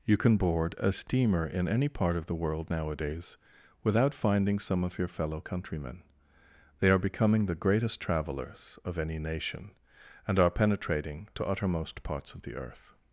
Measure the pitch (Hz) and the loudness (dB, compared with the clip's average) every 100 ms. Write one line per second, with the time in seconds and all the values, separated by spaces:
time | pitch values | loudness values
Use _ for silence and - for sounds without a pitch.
0 | - 104 120 107 92 82 82 - 104 - | 4 4 6 6 4 2 0 0 -2 0
1 | - 131 120 90 80 90 87 113 143 - | -2 0 2 2 0 -2 0 0 -2 0
2 | 90 85 80 82 80 78 80 82 78 76 | 0 0 -2 -2 -2 -2 -2 -4 -2 -4
3 | 76 82 - - _ - - _ 113 104 | -4 -6 -10 -18 _ -20 -20 _ 0 2
4 | 139 - 107 101 98 101 - 90 90 - | 2 0 2 2 2 0 0 0 0 -2
5 | 87 - 78 78 - 90 - 78 67 87 | -6 -2 -4 -4 -6 -8 -6 -8 -8 -12
6 | _ _ _ _ _ - _ _ 95 95 | _ _ _ _ _ -20 _ _ 4 4
7 | 95 - 107 110 98 82 95 107 113 - | 2 2 4 4 2 0 2 2 2 -4
8 | - 80 78 67 67 - - - 98 87 | -2 -2 0 -6 -8 -12 -18 -10 -8 -4
9 | 80 80 80 80 - - 104 _ _ - | -4 -4 -4 -4 -6 -8 -14 _ _ -20
10 | - - - 95 87 - 107 101 - 76 | -20 -12 0 4 4 6 2 2 -2 -4
11 | 76 73 104 - - 98 95 85 80 - | -4 -10 -12 -6 -4 -2 -2 -2 -4 -10
12 | - 71 - 87 - 62 62 - - _ | -8 -8 -8 -12 -10 -10 -10 -14 -20 _
13 | _ | _